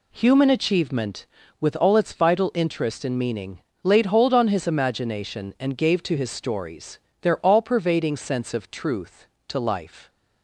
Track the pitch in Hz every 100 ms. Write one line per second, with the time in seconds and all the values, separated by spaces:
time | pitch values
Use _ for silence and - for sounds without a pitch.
0 | _ - 233 277 269 262 - 190 147 127
1 | 107 - - _ _ _ 156 - 185 214
2 | - - 165 175 190 170 165 - 123 -
3 | 131 123 123 110 95 90 _ _ 180 208
4 | 202 220 254 247 226 202 170 156 131 120
5 | 120 104 98 110 98 - 135 131 160 175
6 | - 160 127 - 131 104 85 80 - -
7 | _ _ 175 165 180 214 - 240 175 170
8 | 156 147 - 127 117 117 - - 160 110
9 | 85 _ _ _ - 139 117 95 82 -
10 | - _ _ _